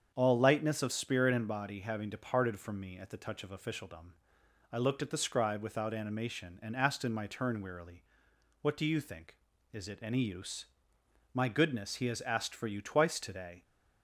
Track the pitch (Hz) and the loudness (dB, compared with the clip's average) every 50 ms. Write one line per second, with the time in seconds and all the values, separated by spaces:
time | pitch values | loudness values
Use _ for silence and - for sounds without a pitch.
0 | _ _ _ 131 127 127 123 120 127 135 147 147 147 151 147 - 139 120 - - | _ _ _ 4 6 6 8 10 10 8 8 8 4 0 2 2 -2 -2 -2 -4
1 | - - 135 127 127 127 123 120 113 104 107 104 101 101 101 101 95 113 110 104 | 0 2 4 6 6 6 6 4 2 0 -2 -4 -4 -6 -8 -6 -4 -4 -2 -2
2 | 107 104 101 104 - - - 127 123 117 107 104 - - 104 98 95 92 90 92 | -2 -4 -6 -8 -4 2 2 4 4 4 0 -2 -6 -6 -6 -6 -6 -8 -10 -12
3 | 95 - - 95 - 110 101 - - 90 98 95 - 117 110 - 107 82 85 82 | -12 -12 -12 -10 -8 -10 -8 -8 -10 -12 -12 -8 -6 -6 -6 -6 -10 -12 -14 -16
4 | 82 87 - _ _ _ _ _ _ _ _ _ _ _ - 117 123 135 139 - | -16 -20 -20 _ _ _ _ _ _ _ _ _ _ _ -4 0 0 0 0 0
5 | 151 143 - 156 - - - 131 113 107 107 104 107 110 - 113 107 110 110 110 | -4 -4 -2 -4 -4 0 2 2 2 2 0 -2 -6 -6 -4 -2 -2 -2 -2 -4
6 | 107 104 107 110 113 113 - - 92 87 87 - - 110 113 131 131 143 139 - | -4 -4 -4 -4 -4 -4 -6 -8 -12 -12 -16 -12 -10 -8 0 2 2 2 2 0
7 | - 123 113 110 104 101 - - 131 123 117 107 95 92 90 90 85 85 90 85 | -2 -2 -2 -2 -4 -6 -4 -2 -2 -2 0 -2 -4 -6 -8 -10 -12 -14 -16 -20
8 | _ _ _ _ _ _ _ _ _ _ _ _ - 147 147 - 156 151 160 151 | _ _ _ _ _ _ _ _ _ _ _ _ 0 0 0 2 0 2 2 0
9 | 139 - 92 80 80 - - _ _ _ _ _ _ _ - 110 87 101 101 - | -2 -4 -12 -12 -12 -18 -20 _ _ _ _ _ _ _ -12 -10 -8 -8 -10 -8
10 | 113 110 117 131 123 107 90 90 95 - - - - _ _ _ _ _ _ _ | -4 0 0 2 2 0 -2 -6 -8 -10 -10 -10 -12 _ _ _ _ _ _ _
11 | _ _ _ _ _ _ _ 131 127 127 104 143 160 160 131 110 101 - - - | _ _ _ _ _ _ _ 0 0 2 4 4 4 4 4 -4 -6 -8 -4 -2
12 | 127 120 117 - - 127 113 110 - - - - - 113 101 101 98 - - 151 | -2 -2 -2 -2 -2 0 0 0 0 -2 -6 -6 -6 -4 -4 -6 -8 2 4 4
13 | 156 165 - - - - 92 92 90 87 87 90 _ _ _ _ _ _ _ _ | 4 4 2 -6 -8 -8 -8 -10 -10 -10 -12 -16 _ _ _ _ _ _ _ _